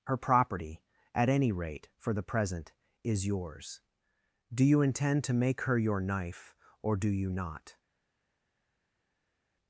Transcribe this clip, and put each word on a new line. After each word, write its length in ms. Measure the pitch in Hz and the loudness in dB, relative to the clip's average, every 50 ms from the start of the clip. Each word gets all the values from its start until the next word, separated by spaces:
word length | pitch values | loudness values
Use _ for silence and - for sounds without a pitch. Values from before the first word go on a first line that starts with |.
| _ | _
Her 120 | - 135 | -4 -4
property, 640 | 123 - - 127 123 127 - 101 87 82 78 80 - _ _ _ _ _ _ - | -4 2 4 4 4 4 2 -2 -6 -6 -8 -12 -16 _ _ _ _ _ _ 0
at 160 | - 120 123 | 2 2 4
any 220 | 135 139 139 117 | 4 4 4 2
rate 380 | 101 87 85 80 76 - - _ _ | 2 0 -4 -6 -8 -10 -14 _ _
for 160 | _ - 120 110 | _ -4 -2 -2
the 100 | 104 98 | -2 -4
present, 500 | - - 113 107 90 90 82 78 - _ _ _ _ _ _ - | -2 -2 0 0 0 -2 -8 -8 -12 _ _ _ _ _ _ -4
is 220 | 117 110 95 95 | -4 -2 -2 0
yours. 560 | 101 101 95 90 80 69 - - - - - _ _ _ _ _ _ _ _ _ _ _ _ _ _ 117 | -2 -2 -2 -4 -8 -12 -14 -16 -16 -16 -18 _ _ _ _ _ _ _ _ _ _ _ _ _ _ 0
Do 100 | 117 131 | 2 4
you 180 | 143 147 147 | 6 6 6
intend 420 | 143 135 123 - 143 143 143 147 135 | 4 2 0 0 0 2 2 0 0
to 80 | - 123 | 0 0
make 280 | 120 123 131 131 - | 2 2 2 0 -2
her 160 | - 131 127 | -2 0 0
your 240 | 117 110 110 104 98 | 2 2 2 0 0
knife, 540 | 92 95 98 95 90 87 87 - - - _ _ _ _ _ _ | -2 -2 -2 -4 -4 -8 -10 -14 -18 -20 _ _ _ _ _ _
or 140 | - 107 107 | -4 -2 -2
do 140 | 98 101 104 | 0 0 0
you 200 | 101 98 95 95 | 0 0 -2 -2
not? 460 | 92 95 92 82 78 71 _ - - _ _ _ _ _ _ _ _ _ _ _ _ _ _ _ _ _ _ _ _ _ _ _ _ _ _ _ _ _ _ _ _ _ _ _ _ _ _ | -2 -4 -4 -6 -8 -12 _ -20 -20 _ _ _ _ _ _ _ _ _ _ _ _ _ _ _ _ _ _ _ _ _ _ _ _ _ _ _ _ _ _ _ _ _ _ _ _ _ _